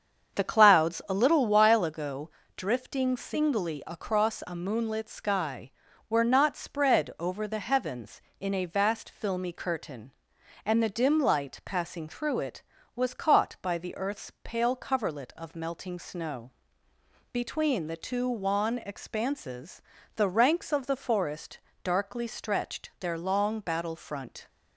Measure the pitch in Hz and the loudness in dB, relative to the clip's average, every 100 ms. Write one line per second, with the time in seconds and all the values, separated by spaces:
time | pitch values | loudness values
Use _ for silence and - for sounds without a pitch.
0 | _ _ _ - 190 226 208 175 160 - | _ _ _ -4 0 8 10 10 6 -2
1 | - 190 254 320 226 208 214 226 165 156 | -4 2 4 4 4 6 6 6 2 -2
2 | 147 139 151 _ _ - 190 247 - 277 | -6 -6 -10 _ _ -8 -2 -2 -2 -2
3 | 254 254 - 302 302 240 175 151 - 170 | -2 -2 -4 0 2 0 -2 -6 -8 -12
4 | - 214 220 - - 175 180 220 226 220 | -2 2 2 -2 -8 -6 -2 -2 -2 -4
5 | 214 - - 196 156 123 117 _ _ _ | -6 -8 -2 -2 -2 -6 -12 _ _ _
6 | _ 226 233 254 294 - - 277 277 220 | _ 2 4 4 4 0 -10 0 4 4
7 | 139 - 175 190 208 214 214 262 185 123 | 2 -4 -4 -4 -4 -4 0 0 0 -6
8 | 98 - _ _ 196 196 180 196 202 226 | -10 -16 _ _ -2 -2 -2 2 0 0
9 | - - 202 185 180 - 185 170 - 123 | -8 -6 -2 -2 -4 -4 -4 -4 -6 -12
10 | 123 _ _ _ - - 202 226 220 214 | -14 _ _ _ -20 -8 0 2 2 2
11 | 262 311 254 151 143 - - 185 170 175 | 2 4 4 2 0 -12 -4 -4 -4 -8
12 | 160 - 302 226 135 - _ _ _ - | -10 -6 -2 -2 -4 -8 _ _ _ -4
13 | 247 - - 247 107 - 185 170 175 - | -4 -2 4 4 4 -6 -4 -4 -4 -4
14 | 190 208 - _ - 233 240 254 - 262 | -6 -6 -12 _ -6 0 0 0 -2 -2
15 | 208 147 131 - 160 170 165 170 185 180 | 0 -4 -12 -12 -12 -6 -6 -6 -8 -8
16 | - 175 160 131 120 _ _ _ _ _ | -8 -6 -6 -6 -10 _ _ _ _ _
17 | _ _ _ 240 240 - 311 233 156 165 | _ _ _ -6 -4 0 0 0 -2 -8
18 | - 247 254 233 190 202 214 247 - - | -4 -2 -2 0 0 0 0 -2 -6 -12
19 | - 214 247 285 - 123 160 - _ - | -6 -2 -2 -2 -6 -10 -10 -18 _ -20
20 | - - 202 185 262 339 - 285 254 269 | -16 0 2 4 4 4 0 -2 0 -4
21 | - 214 160 151 - - _ _ - 180 | 0 0 0 -4 -10 -18 _ _ 0 0
22 | 196 240 240 - - 190 104 - - _ | 0 -6 -6 -6 -2 -2 -2 -10 -14 _
23 | 175 165 180 196 208 220 190 165 170 165 | -6 -4 0 0 0 -2 -2 -2 -2 -8
24 | - 143 135 - - _ _ | -6 -8 -8 -14 -20 _ _